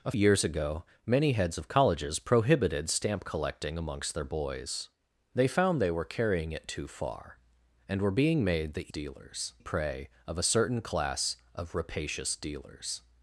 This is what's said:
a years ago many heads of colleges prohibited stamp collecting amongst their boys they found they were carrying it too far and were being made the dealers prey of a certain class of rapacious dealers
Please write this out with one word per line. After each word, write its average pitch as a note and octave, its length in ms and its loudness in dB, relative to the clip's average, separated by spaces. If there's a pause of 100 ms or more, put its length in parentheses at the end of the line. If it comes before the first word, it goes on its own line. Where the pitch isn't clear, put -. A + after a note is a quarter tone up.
a - 80 -2
years G2+ 340 6
ago D#2 400 -2 (220)
many C#3 260 2
heads F2+ 240 0
of - 100 -8
colleges E2 520 2
prohibited A2+ 720 4
stamp G#2 340 -2
collecting D2+ 540 -4
amongst D2 360 -6
their D2+ 120 -2
boys C#2 640 -6 (440)
they C3 140 4
found F#3 320 2
they F#2 100 4
were E2 140 -2
carrying F2 480 0
it - 160 -8
too - 180 -8
far - 520 -8 (500)
and F#2+ 140 0
were G2+ 80 2
being C#3 340 4
made D#2+ 300 0
the - 180 -8
dealers - 720 -10
prey D2 520 -4 (180)
of E2 100 -4
a F2 120 0
certain A#2 340 2
class C#2+ 540 -2 (180)
of E2+ 180 -8
rapacious D#2+ 640 -4
dealers - 680 -10 (220)